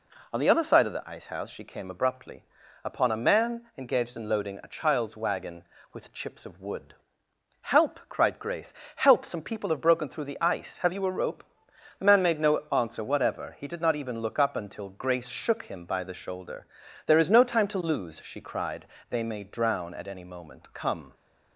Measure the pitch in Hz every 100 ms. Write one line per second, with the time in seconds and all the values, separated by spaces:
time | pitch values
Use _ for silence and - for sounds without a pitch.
0 | _ - - 120 151 262 - 156 110 85
1 | - 85 - 82 101 - - 113 95 92
2 | 127 127 - 67 _ _ - - 110 -
3 | 127 110 131 208 233 233 - - - 127
4 | 120 117 107 107 101 98 - - 160 135
5 | 110 110 107 95 90 85 - - - 117
6 | - - 139 - 104 90 98 92 69 -
7 | _ _ _ _ _ _ - 277 320 -
8 | - - 113 - 107 87 - - - -
9 | 285 240 - 170 160 220 190 147 165 165
10 | 147 - 139 - 170 117 - - 180 190
11 | 190 185 131 - - _ _ _ - -
12 | 196 202 180 151 156 151 - 135 117 -
13 | 110 139 120 90 76 85 139 170 165 151
14 | 131 113 113 127 139 123 104 - 98 98
15 | 131 127 - - - 226 - 95 87 92
16 | 90 90 - 92 87 58 - - - -
17 | - 160 156 226 247 233 202 190 165 139
18 | 87 - - 104 - 101 85 82 - -
19 | - 120 113 107 101 - 113 98 87 87
20 | 98 92 90 90 82 69 - - 147 92
21 | 69 _ _ _ _